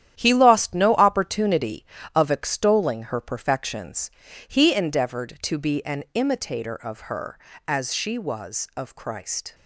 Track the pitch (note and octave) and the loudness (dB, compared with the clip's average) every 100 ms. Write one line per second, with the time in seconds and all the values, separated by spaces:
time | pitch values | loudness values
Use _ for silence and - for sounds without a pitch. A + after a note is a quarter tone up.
0 | _ - A#3 B3 B3+ A3 - F3+ G3+ - | _ 0 2 8 8 8 2 2 2 6
1 | G3+ G3 F#3 - G#3+ E3 A#2 F#2 _ - | 4 4 -4 -2 0 0 0 -8 _ -20
2 | - D#3 D3 C#3+ - - G#3 G#3+ E3 A2+ | -4 0 0 -2 -4 0 2 4 2 -4
3 | A2+ B2 - B2 - C3+ - A2 E2 - | -6 -8 -6 -6 -2 -2 -2 -10 -10 -10
4 | - _ - - - C4 D#4 G#3+ E3+ D3 | -12 _ -20 -20 -4 2 4 2 0 0
5 | B2 B2 B2 - - D3+ D3+ C#3+ C#3 C#3+ | -2 -4 -8 -10 -6 -4 -2 -4 -4 -8
6 | - A3+ C4 - - A#2+ A2+ A2+ A#2 A2 | -6 -4 -2 -4 -4 -8 -6 -8 -10 -12
7 | - G2+ - - - - - C#3+ B2+ - | -8 -8 -8 -14 -20 -16 -6 -6 -4 -6
8 | G#3 A#3+ E3+ A2 F#2 G#2 - - C3 - | -6 -6 -6 -8 -10 -10 -10 -10 -12 -12
9 | - G#2+ - - - _ | -12 -10 -10 -10 -10 _